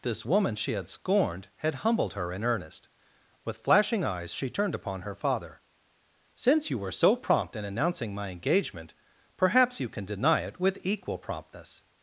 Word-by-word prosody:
This 120 -3 -3
woman 190 - +2
she 110 +5 0
had 95 -4 -4
scorned 100 - 0
had 155 0 -3
humbled 225 +1 +2
her 90 -4 -4
in 95 +5 -5
earnest. 110 -10 -3 0.6
With - - -5
flashing 210 -1 +4
eyes 90 -2 -3
she 135 - -1
turned 205 +6 -1
upon 95 -2 -5
her 100 +2 -7
father. - - -3 0.7
"Since 300 +4 +3
you - - -1
were 95 -1 -5
so - - +5
prompt - - 0
in 105 - -5
announcing 115 - -2
my 100 -1 -5
engagement, 90 - -1 0.4
perhaps 250 - +4
you 125 - -2
can 100 - -7
deny 110 +11 +2
it - - -9
with 190 +1 +1
equal 200 +2 -2
promptness." - - -9
120 Hz, 175 wpm, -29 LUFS, -, 0.7 s, so